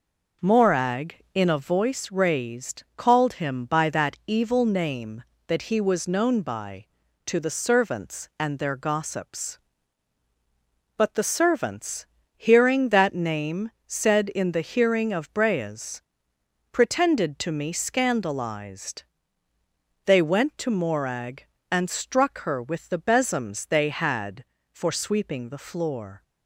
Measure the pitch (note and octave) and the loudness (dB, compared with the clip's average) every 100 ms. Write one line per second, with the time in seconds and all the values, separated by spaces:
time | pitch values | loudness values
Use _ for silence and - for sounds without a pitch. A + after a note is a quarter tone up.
0 | _ _ _ _ F3+ A#3 A3+ C#3+ B2+ B2 | _ _ _ _ 4 6 6 4 0 -2
1 | D#3+ - _ F#3+ F3+ D3+ C#3 F3+ A#3 C4 | -6 -14 _ 0 2 2 0 0 0 -4
2 | - F#3+ F#3 D3 A#2+ A#2+ - - _ - | -6 0 2 2 -4 -10 -12 -14 _ -2
3 | - B3 B3+ - D#3 B2+ B2 D#3+ D#3+ D#3 | 4 6 4 0 -4 -4 0 2 4 2
4 | D3 - - A3 A3+ B3 A#3 F#3+ E3 B2+ | 0 -4 -4 -2 2 2 2 0 -2 -4
5 | A2+ A2 - _ - E3 - A3 G3 F3 | -10 -12 -16 _ -4 -4 0 0 2 0
6 | F3+ F#3+ A#3+ A#3+ C#3+ A2+ G2+ F#2+ - _ | 0 0 2 0 -2 -6 -8 -14 -18 _
7 | _ _ - F3+ D#3 - - A#3+ A#3 A2+ | _ _ -6 -4 -4 -4 2 2 2 -4
8 | F2+ - - - D3+ C#3 C#3+ C3 D3+ D3+ | -8 -14 -18 -6 -4 -2 -4 -4 -4 -4
9 | D#3 - - - - - _ _ _ _ | -4 -10 -12 -12 -12 -12 _ _ _ _
10 | _ _ _ _ _ _ _ _ _ - | _ _ _ _ _ _ _ _ _ 0
11 | - - G3+ - E4+ D#4 A#2 G2 - - | 0 2 -4 2 2 2 -2 -6 -10 -12
12 | - _ _ _ - A#3 B3 C4+ C4 G3+ | -14 _ _ _ 6 6 6 2 4 4
13 | G3 F#3 E3+ D#3 D3+ F3 A3 _ _ - | 4 2 -2 -2 -4 -4 -8 _ _ 0
14 | A3 G#3 G3+ - F#3 E3 D#3+ B3+ A#3 A3+ | 2 2 0 -2 0 -2 -2 0 2 0
15 | A3+ F3+ D3+ G#3+ A3 E3 G#2 G#2+ - - | -2 -4 -6 0 0 0 -4 -10 -14 -14
16 | _ _ _ _ _ _ _ - A#3+ - | _ _ _ _ _ _ _ 2 2 4
17 | F4 C#4 E3 C#3 F3+ D3+ D3 F3 - - | 4 4 2 -2 -4 -4 -4 -6 -4 0
18 | B3+ A#3 E3+ C#3 A#2 G#2+ G2+ F#2+ - - | 0 0 -2 -4 -4 -6 -10 -12 -14 -14
19 | _ _ _ _ _ _ _ _ _ _ | _ _ _ _ _ _ _ _ _ _
20 | - F#3+ D#3 F#3+ D4 - - G3 E3 D#3 | 4 4 4 0 0 -4 -4 -2 0 -2
21 | C3 B2 A#2+ C3+ _ _ _ F3+ F3+ - | -4 -6 -10 -14 _ _ _ -2 -2 -6
22 | - B3+ C4+ - - C3+ A#2+ E3 - E3+ | -2 0 0 -2 -6 -6 -4 -8 -4 -4
23 | - A#3+ B3+ D#3 A2 G2+ - D#3 D3 - | 2 2 2 -4 -4 -10 0 0 0 -2
24 | D#3+ A#2+ G2+ G2 - _ _ - E3+ - | -2 -2 -6 -12 -20 _ _ -4 -4 -4
25 | - G#3+ G3 C3+ A#2+ C#3 - F3 E3 B2+ | -2 -2 -2 -8 -8 -12 -10 -4 -4 -4
26 | G2+ G2 _ _ | -10 -16 _ _